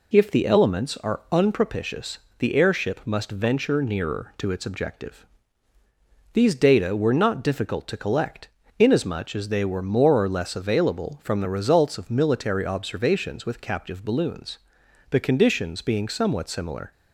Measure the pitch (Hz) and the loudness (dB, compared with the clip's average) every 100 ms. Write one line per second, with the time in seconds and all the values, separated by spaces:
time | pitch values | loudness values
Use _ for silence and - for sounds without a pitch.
0 | _ 202 202 127 104 107 147 87 135 - | _ 4 4 0 4 6 6 2 -4 -6
1 | 107 104 _ 165 202 208 220 - - - | -4 -6 _ 2 2 2 -2 -2 -6 -10
2 | - - _ _ 123 131 185 180 - 95 | -12 -14 _ _ 0 4 2 2 -4 -6
3 | - 107 - 101 113 139 - 147 131 101 | -4 -4 -4 -2 0 0 0 -2 0 -2
4 | 82 53 - - 101 92 - 95 80 _ | -2 -4 -8 -6 -4 -4 -6 -6 -8 _
5 | - - _ _ _ _ _ _ _ _ | -14 -14 _ _ _ _ _ _ _ _
6 | _ _ _ 220 233 139 139 131 90 104 | _ _ _ 4 4 6 6 6 2 0
7 | 110 135 220 - 143 135 107 82 - 110 | 2 2 0 0 -4 -2 -4 -4 -8 -8
8 | 101 127 143 - - _ _ _ 233 139 | -2 -2 -2 -8 -20 _ _ _ 6 6
9 | 98 82 - 107 101 104 98 92 95 110 | 2 -6 -6 -8 -4 -2 -2 -2 -2 4
10 | 147 131 98 92 87 98 98 120 165 85 | 4 4 2 -2 -4 -6 -2 0 0 -2
11 | 85 147 - 104 95 98 104 170 151 - | -8 -10 -4 -4 -2 -2 2 4 2 -4
12 | - 117 156 123 110 98 90 95 - 90 | -4 0 0 0 -2 -2 -2 -4 -8 -2
13 | 123 190 - 67 - - - 92 - 95 | 0 0 -4 -8 -10 -10 -6 -8 -8 -10
14 | 104 123 165 98 - - _ _ _ _ | -4 -4 -4 -6 -16 -18 _ _ _ _
15 | _ 131 - 131 240 - 85 82 - 107 | _ -2 2 4 4 2 -6 -6 -4 -2
16 | 107 - 220 104 - - 85 67 50 _ | -4 -2 -2 -2 -4 -8 -8 -8 -12 _
17 | _ | _